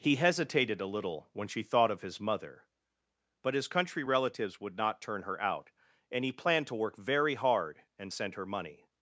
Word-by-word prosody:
He 145 - +6
hesitated 160 -9 +4
a 95 - -2
little 105 +1 -5
when 105 0 -6
she 115 - -3
thought 115 +1 +5
of 100 - -5
his - - -8
mother. - - -4 0.8
But 130 - +1
his 140 -1 +1
country 180 -3 +1
relatives 130 -7 +1
would 100 -2 -9
not 110 +2 0
turn - - -5
her - - -4
out, - - -1 0.4
and 125 +1 -1
he 130 - +1
planned 160 +1 +3
to 125 - -7
work 110 -2 -2
very 140 +8 +3
hard 120 - +2 0.2
and 100 -1 -9
send 100 -2 -4
her 95 -2 -6
money. 100 -2 -7
120 Hz, 200 wpm, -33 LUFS, 105-140 Hz, 0.8 s, He